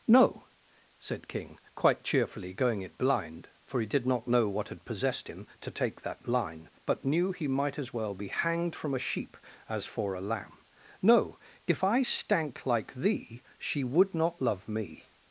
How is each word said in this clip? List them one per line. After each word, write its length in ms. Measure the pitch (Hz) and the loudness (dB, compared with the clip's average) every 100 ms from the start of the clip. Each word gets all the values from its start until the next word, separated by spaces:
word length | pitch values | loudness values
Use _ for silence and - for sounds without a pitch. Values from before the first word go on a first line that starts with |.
| - | 8
"No," 400 | 240 208 - - _ _ _ _ _ | 8 8 2 -20 _ _ _ _ _
said 300 | - 104 - | -8 -8 -4
King 320 | 110 78 80 - | -6 -6 -14 -18
quite 280 | - 156 123 | 2 2 2
cheerfully 500 | - 139 113 110 92 | 0 2 2 -4 -8
going 280 | 95 127 107 | 0 0 0
it 160 | 92 - | -6 -2
blind, 520 | 151 123 80 82 - _ | 0 2 -2 -12 -16 _
for 160 | - 127 | -6 -4
he 60 | |
did 200 | 110 139 | 0 0
not 220 | 120 123 120 | 0 0 2
know 220 | 120 107 | 2 2
what 200 | 98 - | 0 -4
had 140 | 90 | -8
possessed 440 | - 101 127 120 - | -8 -2 -2 -2 -8
him 160 | 87 107 - | -12 -14 -10
to 100 | - | -10
take 320 | - 127 - | -2 -4 -2
that 260 | - - - | -8 -8 0
line, 440 | 123 90 82 80 _ - | 0 0 -8 -16 _ -4
but 180 | - | -2
knew 260 | 139 160 185 | 0 0 0
he 160 | - 139 | -2 -2
might 300 | 135 143 139 | -2 -2 -4
as 160 | 127 | -6
well 220 | 117 107 | -4 -4
be 140 | 98 101 | -4 -6
hanged 460 | - 165 170 175 | -2 -2 0 -2
from 200 | - 151 | -4 -4
a 40 | 131 | -2
sheep 380 | - - - - - - - | -2 -4 -6 -14 -20 -20 -6
as 160 | 110 | -6
for 300 | - - 101 | -4 -4 -2
a 60 | 92 | -2
lamb. 440 | 98 107 - - _ _ - - | -2 -4 -6 -18 _ _ -20 0
"No, 360 | 190 233 85 - - - - | 4 6 4 -8 -20 -10 -2
if 160 | 160 | 0
I 200 | 190 247 | 2 2
stank 680 | 254 - - 180 151 - 135 | 0 -4 0 0 0 -4 0
like 260 | 117 - | 0 0
thee 480 | 123 175 170 - 120 - - | -2 0 0 -6 -16 -18 -10
she 240 | - 147 | -4 -2
would 300 | 127 143 190 | 0 2 2
not 280 | 165 165 - | 2 0 2
love 280 | 127 95 - | 0 0 -2
me." 360 | 107 87 80 - _ _ | -4 -4 -10 -20 _ _